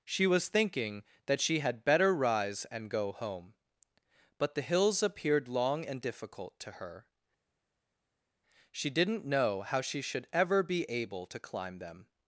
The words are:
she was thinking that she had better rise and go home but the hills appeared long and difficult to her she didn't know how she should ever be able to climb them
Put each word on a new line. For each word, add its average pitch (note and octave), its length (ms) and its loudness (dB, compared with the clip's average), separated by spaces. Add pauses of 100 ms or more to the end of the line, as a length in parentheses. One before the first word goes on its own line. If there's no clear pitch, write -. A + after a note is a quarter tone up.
she - 240 2
was F3+ 220 4
thinking A#2+ 540 0 (220)
that C#3 160 2
she D#3+ 180 2
had B2 260 -2
better F3+ 300 6
rise A2 500 0
and A2 240 -10
go G2+ 220 -2
home F#2+ 420 -8 (840)
but - 180 -2
the D3 60 -2
hills F#3+ 420 4
appeared D3 440 2
long B2+ 380 0
and C3 160 -6
difficult - 600 -8
to G#2+ 100 -10
her F2+ 360 -12 (1600)
she - 180 -4
didn't F3+ 360 0
know B2 360 2
how C3 200 -2
she C#3+ 200 -6
should - 300 -6
ever F#3 300 2
be F3 220 -2
able G2+ 420 -4
to - 140 -12
climb F#2 400 -8
them F2+ 300 -14 (180)